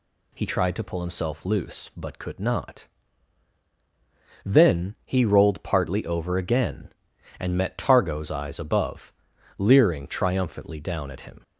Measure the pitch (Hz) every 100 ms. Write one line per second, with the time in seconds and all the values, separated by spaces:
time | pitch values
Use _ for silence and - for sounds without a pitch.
0 | _ _ _ - 104 - 92 90 98 90
1 | 87 - 80 73 92 104 - - - -
2 | 80 - - 76 107 110 - - - _
3 | _ _ _ _ _ _ _ _ _ _
4 | _ _ _ - 98 117 165 87 92 -
5 | _ 131 113 101 104 101 - 98 92 101
6 | 82 85 85 92 90 123 101 65 62 _
7 | _ _ - - 92 90 95 - - 127
8 | 85 76 78 71 71 71 78 104 69 -
9 | - _ _ _ _ - 101 135 104 76
10 | 71 - 92 95 92 - - 80 76 82
11 | 71 67 - 50 _